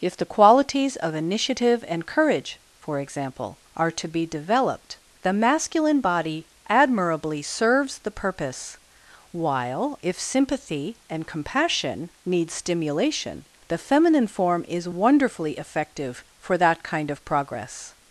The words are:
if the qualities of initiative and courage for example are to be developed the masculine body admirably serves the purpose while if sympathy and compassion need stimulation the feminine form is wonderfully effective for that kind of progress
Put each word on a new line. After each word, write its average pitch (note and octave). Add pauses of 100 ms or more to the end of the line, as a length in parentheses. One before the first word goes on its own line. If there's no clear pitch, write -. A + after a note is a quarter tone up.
if F3+
the F3
qualities C4+
of E3
initiative A3+
and E3
courage D4 (200)
for D3
example C3+ (180)
are E3
to E3
be E3
developed E3 (240)
the F#3+
masculine D4
body D#3+ (200)
admirably F3
serves C4
the -
purpose - (500)
while D3
if F3+
sympathy A#3+ (100)
and D#3+
compassion E3+ (160)
need F3
stimulation E3+ (220)
the E3
feminine D4+
form F3
is F3
wonderfully G3
effective D3 (140)
for -
that E3
kind D3+
of C#3+
progress C#3 (160)